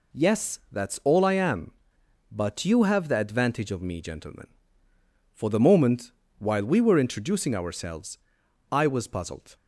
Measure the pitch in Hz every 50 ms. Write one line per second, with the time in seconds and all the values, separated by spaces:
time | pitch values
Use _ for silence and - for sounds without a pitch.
0 | _ _ - 123 151 190 220 208 - - - - _ _ - 101 98 98 - -
1 | _ 143 151 185 190 190 190 190 185 175 117 87 76 - _ _ _ _ _ _
2 | _ _ _ _ _ _ 107 104 104 101 - - - 175 226 247 220 190 208 202
3 | 170 147 131 107 107 101 104 123 123 120 113 - 107 - 98 87 90 90 87 85
4 | - 82 80 80 - 73 - - - _ _ _ _ _ _ _ _ _ _ _
5 | _ _ _ _ _ _ _ - 113 107 104 107 120 160 202 180 139 120 123 120
6 | - - _ _ _ _ _ _ 101 107 107 104 101 110 170 233 233 226 190 151
7 | 131 123 - 113 104 143 208 196 - 151 117 92 87 87 80 - - 87 82 78
8 | - - - _ _ _ _ _ _ _ _ _ _ _ 131 143 156 147 135 123
9 | 113 - - 95 85 - 67 - _ - - _ _